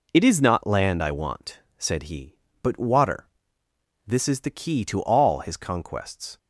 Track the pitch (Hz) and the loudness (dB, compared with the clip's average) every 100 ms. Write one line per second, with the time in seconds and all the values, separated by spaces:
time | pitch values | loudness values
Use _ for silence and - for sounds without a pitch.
0 | _ 160 247 180 131 113 - 101 95 87 | _ 4 6 6 4 4 2 2 2 0
1 | 76 71 76 - - - _ _ - 78 | -2 -2 -6 -8 -14 -20 _ _ -6 -6
2 | 73 78 69 _ _ _ 127 - 120 131 | -6 -12 -12 _ _ _ -6 -4 0 2
3 | 127 - _ _ _ _ _ _ _ _ | 2 -2 _ _ _ _ _ _ _ _
4 | - 123 - 135 147 - - 147 101 98 | -4 -2 0 -4 -6 -8 -4 -4 -2 -4
5 | - 120 135 69 - 85 - 90 - - | 2 2 2 0 -8 -10 -6 -6 -6 -10
6 | - - - - | -10 -16 -18 -18